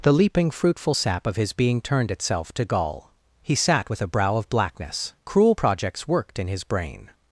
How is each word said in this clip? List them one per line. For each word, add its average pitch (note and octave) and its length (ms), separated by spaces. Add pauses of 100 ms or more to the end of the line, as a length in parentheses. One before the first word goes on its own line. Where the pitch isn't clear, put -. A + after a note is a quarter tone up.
The D3 100
leaping, F3 360
fruitful E3 460
sap - 340
of G#2+ 80
his A2 160
being A#2+ 300
turned B2 320
itself - 400
to B2 120
gall. E2+ 480 (300)
He D3 140
sat C#3+ 340
with A2 140
a G2 60
brow G2+ 280
of A2 140
blackness; - 640 (100)
cruel G#3+ 320
projects - 540
worked D#3+ 320
in F#2 80
his F#2 160
brain. F#2+ 480 (200)